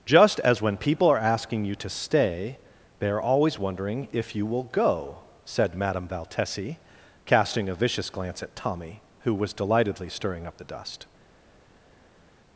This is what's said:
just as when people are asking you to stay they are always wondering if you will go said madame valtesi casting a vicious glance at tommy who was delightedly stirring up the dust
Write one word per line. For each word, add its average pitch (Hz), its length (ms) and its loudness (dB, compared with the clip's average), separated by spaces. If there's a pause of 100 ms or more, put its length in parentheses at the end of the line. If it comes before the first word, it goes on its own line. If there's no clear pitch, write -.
just 185 340 8
as 120 220 4
when 104 160 2
people 156 300 2
are 139 120 4
asking 110 460 0
you 101 100 -2
to - 140 -10
stay 110 680 0 (400)
they 104 120 -2
are 104 120 0
always 139 380 2
wondering 98 520 -4
if - 240 -4
you 104 120 -2
will 123 160 -2
go 98 560 -2 (260)
said 95 300 0
madame 92 320 -2
valtesi 95 680 -6 (480)
casting 107 440 2
a 92 60 -4
vicious 101 360 -2
glance 90 320 -8
at - 120 -14
tommy 98 460 -8 (200)
who 117 120 0
was 101 200 -2
delightedly 101 560 0
stirring 87 380 -6
up - 120 -14
the - 80 -16
dust - 420 -14 (1500)